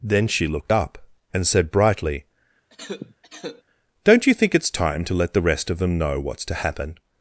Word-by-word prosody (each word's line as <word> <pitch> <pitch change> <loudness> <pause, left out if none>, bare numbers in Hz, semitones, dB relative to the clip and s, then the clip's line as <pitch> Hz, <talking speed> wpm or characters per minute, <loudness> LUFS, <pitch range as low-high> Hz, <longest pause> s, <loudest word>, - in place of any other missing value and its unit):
Then 105 0 +1
she 85 -6 0
looked 75 -1 -3
up - - 0 0.4
and 95 -1 -2
said 85 -1 +2
brightly: 95 -9 +1 1.8
"Don't 230 +6 +6
you 260 - +6
think 220 -5 +1
it's 170 - +2
time 85 -1 -2
to 90 - -5
let 85 -1 -2
the - - +2
rest - - -1
of 85 - -4
them 90 -2 -1
know 70 -4 -2
what's 70 - -7
to - - -6
happen? 80 +4 -6
90 Hz, 185 wpm, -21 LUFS, 80-105 Hz, 1.8 s, Don't